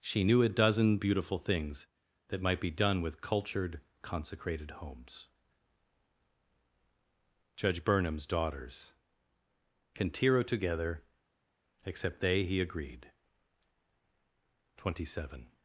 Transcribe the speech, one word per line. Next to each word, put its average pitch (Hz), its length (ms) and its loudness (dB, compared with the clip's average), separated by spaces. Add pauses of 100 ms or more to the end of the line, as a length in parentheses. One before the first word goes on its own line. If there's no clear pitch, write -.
She 104 200 2
knew 117 180 6
a 117 80 4
dozen 110 480 6
beautiful 95 400 0
things 76 480 -2 (440)
that 95 120 -4
might 92 180 2
be 87 120 -2
done 98 320 2
with 80 180 -4
cultured 95 600 -2 (200)
consecrated 78 720 -6
homes." 64 560 -14 (2250)
Judge 90 300 0
Burnham's 87 400 2
Daughters." 78 680 -4 (1000)
Can 95 140 0
tiro 127 320 2
together, 85 600 -2 (800)
except 92 360 -6
they 95 240 2
he 92 180 0
agreed?" 76 480 -8 (1700)
Twenty 85 340 -4
seven. 67 340 -10 (160)